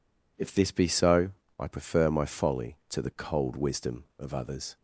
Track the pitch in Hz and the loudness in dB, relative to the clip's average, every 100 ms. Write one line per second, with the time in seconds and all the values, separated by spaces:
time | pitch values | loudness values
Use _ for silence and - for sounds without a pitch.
0 | _ _ _ - 80 - 95 - 90 - | _ _ _ -10 -2 2 2 2 0 4
1 | 87 87 92 - _ - 76 - - 85 | 6 6 4 -6 _ -10 -10 -10 0 2
2 | 80 78 73 - 78 64 58 - _ - | 4 2 -2 -2 -2 0 -6 -12 _ -6
3 | 62 - - 78 65 57 71 65 65 62 | -6 -10 -4 -2 -2 -2 -4 -2 -6 -8
4 | - - 69 69 64 67 - - | -14 -16 -10 -8 -8 -10 -10 -14